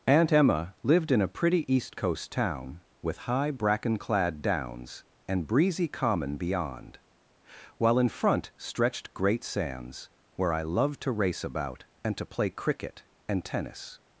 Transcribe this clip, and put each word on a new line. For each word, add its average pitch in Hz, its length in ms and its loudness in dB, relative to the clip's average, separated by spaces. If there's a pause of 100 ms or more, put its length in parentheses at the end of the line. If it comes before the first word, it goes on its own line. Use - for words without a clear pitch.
Aunt 151 260 4
Emma 95 480 4
lived 156 300 4
in 117 100 4
a 95 60 4
pretty 170 440 0
east 131 240 0
coast - 360 -2
town, 80 500 -4 (220)
with - 260 -4
high 139 220 0
bracken 107 460 0
clad 87 440 0
downs, 64 640 -4 (240)
and 92 180 0
breezy 165 420 2
common 82 500 -2
beyond; 69 640 -4 (760)
while 117 220 4
in 123 100 4
front 160 480 0
stretched - 560 -2
great 101 300 2
sands, 65 680 -6 (240)
where 90 200 0
I 80 100 -2
loved 113 380 -2
to 139 100 -2
race 101 320 0
about 69 420 -6 (180)
and 107 140 -2
to - 80 -4
play 104 240 -2
cricket - 540 -6 (260)
and 98 160 0
tennis. - 540 -8 (200)